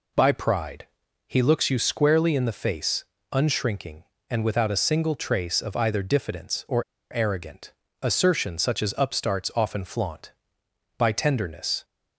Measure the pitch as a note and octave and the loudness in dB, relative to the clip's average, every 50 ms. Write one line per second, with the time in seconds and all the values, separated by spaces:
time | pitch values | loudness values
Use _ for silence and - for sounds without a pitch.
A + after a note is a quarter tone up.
0 | _ _ _ - B2+ C#3 C3 - - B2 G2+ F2 D#2 D2 C#2 D2 - _ _ _ | _ _ _ 4 4 4 4 2 0 0 0 0 -2 -8 -10 -14 -16 _ _ _
1 | _ _ _ _ _ _ - B2+ A#2+ C3 D#3 - - - C3+ A#2+ - - - - | _ _ _ _ _ _ 0 2 4 4 4 4 2 0 0 0 0 -2 0 2
2 | D3 D3 D#3 D#3+ E3 E3+ D3+ C3+ B2+ A#2+ A2 - - A2+ F2 D#2 - - - - | 4 4 4 4 4 2 2 2 0 0 -2 -2 -2 -2 -2 -2 -4 -4 -4 -4
3 | - _ _ _ _ _ - C3+ D3+ D#3 - - - A#2+ G#2 F#2+ - E2 D2+ D#2 | -6 _ _ _ _ _ 0 2 2 2 0 0 0 -2 -2 -2 -8 -12 -14 -14
4 | - _ _ _ _ _ B2 A2+ A2 A2+ G#2+ B2 A2+ G2+ G#2 - - - D#3 D#3+ | -20 _ _ _ _ _ -2 0 0 2 2 2 2 2 0 0 0 0 0 0
5 | D#3+ D#3+ D3+ - - - A#2+ G2+ F2+ E2+ - - - G#2 F#2+ - A2+ A2+ G#2 G#2 | 0 0 -2 -4 -2 -2 0 0 0 -2 -4 -4 -4 -2 -2 0 0 2 0 0
6 | F#2+ F#2+ C#3 C3+ - - F#2 E2+ F2 - - - - - - A#2+ - _ _ _ | 0 2 0 0 0 -2 -8 -8 -6 -8 -8 -8 -4 -2 -2 -2 -2 _ _ _
7 | _ _ - A#2+ A2+ G#2 G2 F2+ E2 D#2 D2 - - - _ _ _ _ _ _ | _ _ -2 -2 0 0 0 -2 -6 -10 -14 -14 -20 -20 _ _ _ _ _ _
8 | - A#2+ - - - F#3 E3 - - F#2 E2+ E2 - B2+ A2+ - A2 G2 F2+ - | -2 -2 0 4 4 4 4 2 -2 -4 -4 -2 -2 -2 0 0 -2 -2 0 0
9 | C#3 B2+ - - - A2+ G2 F#2+ - - - A#2 A2+ - - G#2+ F#2 - - A#2+ | -2 0 -2 -4 -2 0 -2 -2 -4 -2 0 0 0 0 -2 -6 -6 -4 -2 -4
10 | G2+ F2 D2+ - - - _ _ _ _ _ _ _ _ _ _ _ _ _ _ | -2 -4 -4 -12 -18 -20 _ _ _ _ _ _ _ _ _ _ _ _ _ _
11 | A#2+ A2+ G#2 - - D3+ C#3 A2+ G2 E2 D#2+ D#2+ - - - - - _ _ _ | 0 2 2 2 0 0 2 2 -2 -4 -6 -8 -4 -4 -4 -6 -6 _ _ _
12 | _ _ _ | _ _ _